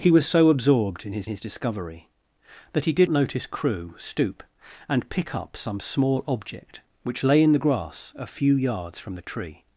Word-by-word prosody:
He 180 - +6
was 165 -3 +7
so 165 0 +6
absorbed 120 - +3
in 100 - -7
his 105 -1 -6
his 105 -3 -6
discovery, 95 -7 -6 0.6
that - - 0
he 160 - +2
did 180 +1 +5
notice 145 -4 0
Crewe 85 0 -4
stoop - - -3 0.4
and - - -1
pick - - -4
up - - -7
some 100 -1 -5
small 135 +3 0
object 125 -7 -7 0.2
which 125 +2 -5
lay 145 +3 +6
in 155 -1 +7
the 145 - +6
grass 145 -4 -2
a - - -9
few 140 0 +2
yards 115 -10 -3
from 95 -4 -9
the 90 - -13
tree. - - -9
130 Hz, 190 wpm, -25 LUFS, 100-145 Hz, 0.6 s, was